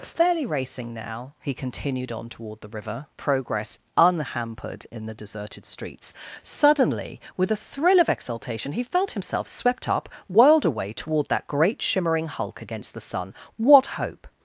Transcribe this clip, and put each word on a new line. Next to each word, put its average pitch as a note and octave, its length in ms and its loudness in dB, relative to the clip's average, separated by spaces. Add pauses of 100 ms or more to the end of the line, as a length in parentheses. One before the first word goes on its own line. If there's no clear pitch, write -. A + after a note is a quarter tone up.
Fairly E4+ 440 2
racing B2+ 480 -4
now, A#2 460 -8
he C#3 120 -2
continued B2+ 580 -4
on A#2 160 -6
toward A2 340 -10
the - 60 -12
river, A2 380 -6 (100)
progress B2+ 640 0 (160)
unhampered A#2+ 960 2
in A2 140 -8
the A2 80 -6
deserted G#2 500 -8
streets. - 480 -6 (300)
Suddenly, F#3 800 2 (160)
with F#3 140 0
a G#3+ 60 2
thrill F4 440 2
of B3+ 100 4
exultation, A#2+ 640 -4
he A#3 100 -2
felt F#4+ 280 0
himself - 360 -2
swept - 400 -2
up, - 220 0 (180)
whirled B3+ 380 6
away G#2+ 260 0
toward D3+ 360 -2
that - 200 0
great D#3 320 2
shimmering E3 480 0
hulk G#2 320 -6
against G#2+ 320 -6
the A2 80 -8
sun. F#2+ 320 -4 (240)
"What C4 300 8 (120)
hope?" F#2+ 300 -6 (160)